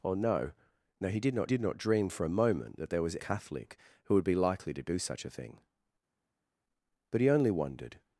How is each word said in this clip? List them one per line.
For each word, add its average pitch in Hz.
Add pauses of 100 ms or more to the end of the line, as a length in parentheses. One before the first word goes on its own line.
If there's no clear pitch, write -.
Oh, 95
no, 90 (480)
no, 95
he 107
did 131
not 117
did 123
not 107
dream 107
for 90
a 80
moment 90
that 80
there 85
was 85
Catholic - (260)
who 104
would 95
be 90
likely 90
to 69
do 85
such -
a 65
thing. 60 (1500)
But 113
he 131
only 143
wondered. 67 (200)